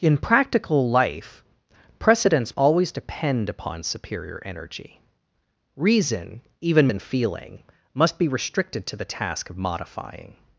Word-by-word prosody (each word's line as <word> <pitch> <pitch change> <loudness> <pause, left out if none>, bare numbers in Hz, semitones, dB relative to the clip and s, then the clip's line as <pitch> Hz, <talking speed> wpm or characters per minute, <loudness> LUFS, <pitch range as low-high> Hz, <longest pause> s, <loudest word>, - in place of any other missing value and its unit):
In 155 -4 +5
practical 220 - +3
life 125 +2 0 0.6
precedence 220 - +4
always 160 +5 +4
depend 130 -13 -3
upon 85 -5 -8
superior 85 - -7
energy. - - -13 0.7
Reason, 170 - +1 0.2
even 160 -4 +5
than 110 -7 +1
Feeling, 120 0 -5 0.3
must 160 +7 +2
be 170 - +3
restricted 130 -3 -3
to - - -6
the - - -7
task - - -5
of 90 - -14
modifying. 90 -2 -8
140 Hz, 120 wpm, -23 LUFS, 110-170 Hz, 0.7 s, In